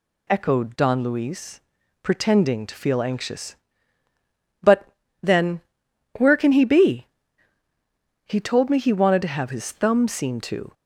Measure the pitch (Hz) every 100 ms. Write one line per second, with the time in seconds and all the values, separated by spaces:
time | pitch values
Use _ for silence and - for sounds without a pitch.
0 | _ _ _ 196 160 131 117 120 135 127
1 | 120 120 117 185 - - _ _ _ _
2 | - 185 - 214 147 113 107 - 143 127
3 | 123 127 - - - - _ _ _ _
4 | _ _ _ _ _ _ 196 196 - _
5 | _ _ - 180 175 170 _ _ _ _
6 | _ - 262 294 294 269 240 302 359 120
7 | _ _ _ _ _ _ _ _ _ _
8 | _ _ _ 208 - 247 262 285 254 196
9 | 196 190 180 143 127 127 - - 214 233
10 | 240 - 135 120 - 110 - _